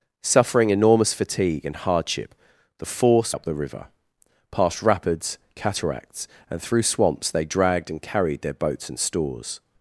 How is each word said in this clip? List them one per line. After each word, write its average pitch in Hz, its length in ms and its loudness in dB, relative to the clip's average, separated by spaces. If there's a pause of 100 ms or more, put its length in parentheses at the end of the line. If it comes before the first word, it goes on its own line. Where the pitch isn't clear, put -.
(240)
Suffering 117 460 4
enormous 110 440 4
fatigue 87 520 -2
and 73 100 -6
hardship, - 600 -4 (420)
the - 80 -12
force 117 500 2
up - 140 -8
the 80 80 -4
river; 71 340 -8 (640)
past 90 320 0
rapids, 90 560 0 (160)
cataracts, - 720 -6 (220)
and 85 120 -8
through 117 220 0
swamps - 480 0
they 82 140 0
dragged 90 460 0
and 78 100 -8
carried 82 400 -2
their 73 120 -4
boats 71 360 -4
and 64 100 -10
stores. 67 600 -6 (200)